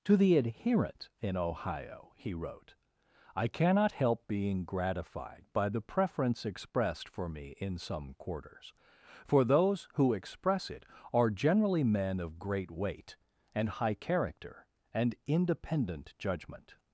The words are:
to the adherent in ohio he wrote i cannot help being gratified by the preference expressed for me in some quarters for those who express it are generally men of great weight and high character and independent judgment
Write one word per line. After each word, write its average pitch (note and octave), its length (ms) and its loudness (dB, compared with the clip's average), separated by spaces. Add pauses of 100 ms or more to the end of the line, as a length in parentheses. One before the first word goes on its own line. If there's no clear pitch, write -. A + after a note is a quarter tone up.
to G3+ 120 8
the F#3 180 8
adherent C#3 720 2 (100)
in F#2+ 180 -2
ohio E2+ 760 -4
he - 180 -6
wrote D#2+ 400 -8 (640)
i A2+ 120 0
cannot F#3+ 440 2
help A#2 360 0
being G2+ 380 0
gratified F2 880 -6
by G#2 160 0
the A2 120 -4
preference C#3+ 640 -2
expressed G2+ 640 -4
for F2+ 220 -6
me D2 300 -10
in G2 200 -4
some D2 360 -8
quarters - 580 -12 (540)
for C#3 180 6
those F3 500 2
who C3 200 4
express - 560 -4
it - 160 -12 (260)
are A#2 180 4
generally E3+ 540 2
men G2 340 2
of E2 200 -6
great G2 320 -4
weight F2 480 -6 (360)
and G#2+ 140 0
high A2 260 -2
character - 720 -6 (280)
and A#2 200 0 (120)
independent D3 920 -2
judgment - 580 -8 (180)